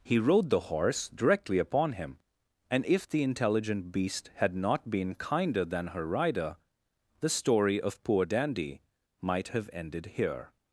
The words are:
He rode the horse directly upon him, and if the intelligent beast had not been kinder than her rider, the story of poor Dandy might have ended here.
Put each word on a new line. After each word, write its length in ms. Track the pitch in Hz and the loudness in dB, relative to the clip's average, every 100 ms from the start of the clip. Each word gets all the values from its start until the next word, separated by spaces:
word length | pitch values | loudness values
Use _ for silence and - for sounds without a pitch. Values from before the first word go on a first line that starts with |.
He 160 | - 117 | 2 2
rode 300 | 113 202 170 | 4 4 4
the 120 | 95 | 0
horse 480 | - 78 92 - - | 0 0 0 0 -8
directly 500 | - 123 196 - 92 | 0 2 2 2 0
upon 340 | 85 139 156 | 2 0 -2
him, 260 | 98 73 65 _ _ _ _ _ | -4 -10 -12 _ _ _ _ _
and 160 | 127 | -2
if 220 | - 185 - | 2 0 2
the 160 | 156 | -2
intelligent 680 | 135 127 113 110 107 101 90 | 0 0 2 2 0 -4 -2
beast 380 | 95 95 - - | -2 -2 -4 -12
had 200 | - 98 | -2 0
not 340 | 92 95 139 117 | 0 0 0 -2
been 260 | 104 92 | -2 -2
kinder 500 | - - 151 185 101 | -4 -2 0 0 0
than 220 | 82 87 87 | -2 -4 -4
her 180 | 85 | -6
rider, 520 | 80 104 170 107 78 80 _ _ _ _ _ _ | -4 -2 0 -2 -4 -8 _ _ _ _ _ _
the 100 | 156 | -2
story 500 | - - 110 101 101 | 0 2 4 4 2
of 240 | 101 - | -2 -4
poor 220 | - 98 | 2 2
Dandy 580 | 87 104 147 107 73 69 _ _ _ _ | 4 0 0 -2 -6 -10 _ _ _ _
might 280 | 92 92 - | -2 -2 -2
have 200 | 117 104 | -6 -6
ended 320 | 87 80 82 98 - | -10 -8 -8 -8 -2
here. 360 | 92 64 - _ _ | -2 -2 -12 _ _